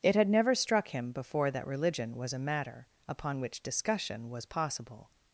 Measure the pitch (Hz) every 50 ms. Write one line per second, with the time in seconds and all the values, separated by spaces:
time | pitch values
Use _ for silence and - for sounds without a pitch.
0 | - 180 196 208 214 196 208 220 226 254 254 - - - 226 214 - - - 131
1 | 120 123 120 135 127 - - 151 143 139 131 127 - 139 135 139 156 175 156 -
2 | 117 113 120 123 123 127 131 131 135 147 151 151 135 123 123 123 123 _ _ _
3 | _ - 143 - - 147 139 135 127 120 - - - - - - - - 220 208
4 | - - 107 110 117 117 123 120 117 _ - 165 160 147 - - 117 120 120 107
5 | 104 _ _ _ _ _